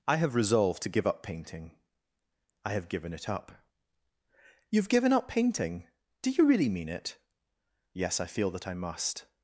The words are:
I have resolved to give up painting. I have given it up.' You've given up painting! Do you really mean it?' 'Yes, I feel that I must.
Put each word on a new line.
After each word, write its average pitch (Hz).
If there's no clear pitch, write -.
I 147
have 156
resolved 104
to -
give 101
up -
painting. 82
I 101
have 90
given 85
it -
up.' 98
You've 208
given 247
up -
painting! 95
Do 262
you 294
really 214
mean 87
it?' -
'Yes, 90
I 90
feel 101
that 92
I 90
must. 87